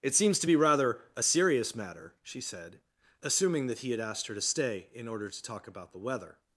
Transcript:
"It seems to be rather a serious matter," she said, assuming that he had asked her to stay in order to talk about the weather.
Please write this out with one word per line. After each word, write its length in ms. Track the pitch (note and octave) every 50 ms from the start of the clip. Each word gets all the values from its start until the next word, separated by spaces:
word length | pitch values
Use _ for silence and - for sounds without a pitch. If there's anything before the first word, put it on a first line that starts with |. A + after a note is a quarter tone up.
"It 140 | - C#3 -
seems 240 | - G#3 G#3 F#3 -
to 80 | -
be 100 | E3 E3
rather 460 | D3 D#3 D3+ D3+ C#3 C3+ B2 A2+ - - _ _
a 80 | B2
serious 520 | A2 - - E3 F#3 F#3 D3 B2 A2 - -
matter," 400 | A#2 G#2 F2+ E2 E2 E2 E2+ _ _
she 180 | _ - - C3+
said, 400 | - - - F2+ E2+ - F#2+ - _ _ _ _ _ _ _ _
assuming 440 | - C#3+ - - F#3+ F3+ E3+ D3 C3
that 140 | B2 A2+ -
he 120 | C3 B2+
had 80 | A#2+ A2
asked 280 | A2+ A2 G#2+ - -
her 60 | - G#2+
to 80 | G2+
stay 480 | - - - D#3+ C#3+ B2 G#2+ F#2+ - _ -
in 140 | A#2+ A#2
order 220 | A#2 A2+ G#2 G#2 G2
to 120 | - -
talk 260 | - - A2 G2 -
about 240 | - F#2 G2+ F2+ -
the 60 | -
weather. 400 | F#2 G2+ B2+ C3 A2+ F#2 D#2+ - _ _ _ _